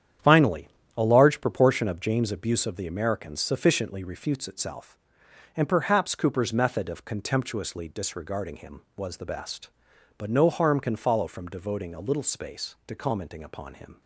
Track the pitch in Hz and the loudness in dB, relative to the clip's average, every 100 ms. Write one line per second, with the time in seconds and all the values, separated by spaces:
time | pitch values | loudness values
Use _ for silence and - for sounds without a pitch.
0 | _ _ 147 160 131 78 - _ _ - | _ _ 8 8 8 0 -12 _ _ -2
1 | 113 120 147 - 123 - 131 123 110 87 | 6 8 8 6 -4 4 4 6 -2 -2
2 | 107 113 110 95 113 117 113 92 87 90 | -2 0 0 -2 -2 -2 -2 -6 -6 -2
3 | 117 104 80 76 - 135 170 - 110 95 | -2 -2 -6 -8 -4 2 2 2 -4 -6
4 | 92 87 151 135 - - - - - _ | -10 -6 -4 -4 -6 -8 -10 -10 -16 _
5 | _ _ _ - - - 147 175 - 202 | _ _ _ -20 -12 -4 0 0 2 0
6 | 175 - 156 135 110 117 127 - 90 85 | 0 -2 0 0 -2 2 0 0 -6 -10
7 | - 104 - 135 123 110 87 90 82 104 | -8 -8 -2 -2 -2 -6 -8 -10 -10 -8
8 | 98 90 78 98 95 73 73 73 _ - | -8 -8 -8 -6 -6 -12 -16 -18 _ -10
9 | 95 - 85 76 - - - _ _ _ | -10 -8 -8 -8 -10 -14 -16 _ _ _
10 | _ _ 104 123 165 - 160 143 117 110 | _ _ -2 4 4 4 2 2 -2 -2
11 | 127 113 85 - 87 92 98 104 90 85 | 0 0 -2 -8 -10 -8 -6 -6 -6 -8
12 | 101 147 - - 73 73 - - - 107 | -4 -2 -4 -8 -12 -12 -14 -14 -16 -6
13 | 139 107 85 80 78 - 71 65 - - | -4 -4 -6 -12 -14 -14 -16 -16 -20 -20